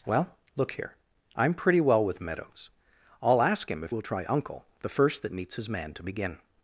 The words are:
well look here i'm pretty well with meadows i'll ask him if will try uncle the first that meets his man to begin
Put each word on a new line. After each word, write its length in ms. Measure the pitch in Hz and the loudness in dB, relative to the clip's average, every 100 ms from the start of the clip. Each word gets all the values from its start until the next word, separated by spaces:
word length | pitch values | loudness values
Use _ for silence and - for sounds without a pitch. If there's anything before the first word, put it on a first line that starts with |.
well 320 | - 113 180 _ _ | 2 0 0 _ _
look 160 | - 127 | -4 -4
here 240 | - - _ _ _ _ | -4 -10 _ _ _ _
i'm 180 | - 135 | -2 0
pretty 260 | 170 185 175 | 2 4 4
well 240 | 143 113 | 6 4
with 180 | 104 - | 2 -4
meadows 500 | 85 78 - - - _ _ _ _ _ | -8 -8 -10 -18 -20 _ _ _ _ _
i'll 200 | 120 123 | 4 6
ask 280 | 139 202 - | 4 2 -4
him 140 | 78 | -6
if 120 | 82 | -4
will 120 | 113 | -6
try 220 | - 98 | -4 -6
uncle 420 | - 143 - - _ _ | 0 -2 -2 -12 _ _
the 80 | 107 | -4
first 320 | - 143 - | 2 2 2
that 140 | 104 | -6
meets 220 | 92 90 - | -6 -8 -8
his 120 | 113 | -6
man 240 | 101 80 | -6 -6
to 100 | 78 | -8
begin 360 | 87 104 95 80 _ _ | -8 -4 -6 -6 _ _